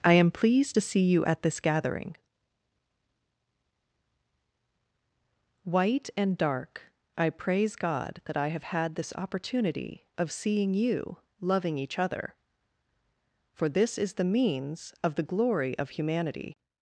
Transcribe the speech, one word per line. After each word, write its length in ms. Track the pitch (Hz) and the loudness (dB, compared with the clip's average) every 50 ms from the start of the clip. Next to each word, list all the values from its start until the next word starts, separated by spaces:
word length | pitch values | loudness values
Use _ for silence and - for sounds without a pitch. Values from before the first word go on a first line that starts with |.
| - | 8
I 100 | 175 170 | 8 8
am 180 | 175 175 170 | 8 8 6
pleased 440 | - - - 226 240 269 277 - - | 4 4 4 4 6 4 4 4 2
to 60 | 220 | 0
see 200 | - - - 196 | 0 2 2 2
you 240 | 185 180 180 165 - | 4 6 4 4 4
at 180 | 165 160 - - | 2 0 0 0
this 160 | 160 - - | -2 -2 0
gathering, 560 | - 165 156 156 - - - - - 185 165 _ _ _ _ _ _ _ _ _ _ _ _ _ _ _ _ _ _ _ _ _ _ _ _ _ _ _ _ _ _ _ _ _ _ _ _ _ _ _ _ _ _ _ _ _ _ _ _ _ _ _ _ _ _ _ _ _ _ _ _ _ _ _ _ _ _ _ _ _ _ | -2 0 0 0 0 -2 -4 -4 -8 -10 -14 _ _ _ _ _ _ _ _ _ _ _ _ _ _ _ _ _ _ _ _ _ _ _ _ _ _ _ _ _ _ _ _ _ _ _ _ _ _ _ _ _ _ _ _ _ _ _ _ _ _ _ _ _ _ _ _ _ _ _ _ _ _ _ _ _ _ _ _ _ _
white 460 | 185 165 185 180 208 247 285 - - - | 0 2 2 4 4 2 0 -4 -4 -2
and 200 | - 202 196 185 | 0 0 0 2
dark, 460 | - 170 147 135 127 - _ _ - - _ _ _ _ _ _ | 2 0 0 0 -2 -4 _ _ -20 -20 _ _ _ _ _ _
I 120 | - 170 160 | -2 -2 -2
praise 460 | 160 - - 190 185 196 214 214 - | -2 -2 -2 -2 0 2 0 0 -2
God 460 | - - 170 151 131 - - - - _ | -4 -4 -2 -2 -2 -4 -6 -10 -12 _
that 120 | - - | -6 -4
I 100 | 147 143 | -2 -2
have 160 | 151 160 156 - | -2 -4 -6 -8
had 320 | - - 165 165 165 160 | -4 -2 -2 -2 -2 -4
this 180 | 170 160 - - | -6 -8 -6 -8
opportunity 920 | - 185 - - 180 - - - 254 226 175 147 139 - - - - _ _ _ | -10 -8 -6 -6 -8 -6 -4 -2 0 0 0 -2 -4 -8 -8 -12 -16 _ _ _
of 140 | - 175 156 | -4 -4 -4
seeing 420 | - - - 214 208 208 202 190 190 | -4 -4 -2 -2 0 0 0 0 2
you 440 | 196 226 254 202 139 - - - - _ _ _ _ | 0 2 0 0 -2 -4 -8 -12 -16 _ _ _ _
loving 360 | 180 180 190 190 180 175 156 | 0 0 0 2 2 0 -2
each 220 | 139 135 - - - | -2 -4 -4 -2 -4
other, 360 | 185 180 - 101 - - - _ _ _ _ _ _ _ _ _ _ _ _ _ _ _ _ _ _ _ _ _ _ _ _ | -2 -2 -2 -6 -8 -10 -12 _ _ _ _ _ _ _ _ _ _ _ _ _ _ _ _ _ _ _ _ _ _ _ _
for 140 | - 165 | -2 -2
this 320 | 151 139 185 220 240 - - | 0 2 2 2 2 0 -4
is 140 | - 185 - | -4 -4 -2
the 120 | - 180 | -2 0
means 680 | 180 196 247 262 208 139 131 135 143 160 - - - _ _ - | 2 2 2 2 2 0 -2 -6 -8 -10 -10 -14 -20 _ _ -4
of 120 | 170 147 | -2 -2
the 80 | - | -2
glory 560 | 156 - 180 196 233 247 220 160 131 131 127 - | -4 -2 0 0 2 2 2 0 0 -2 -2 -4
of 100 | 143 - | -6 -6
humanity. 640 | - - 151 156 160 170 170 151 - - - - 151 _ _ _ _ _ | -4 -4 -2 0 0 0 -2 -4 -6 -8 -12 -12 -14 _ _ _ _ _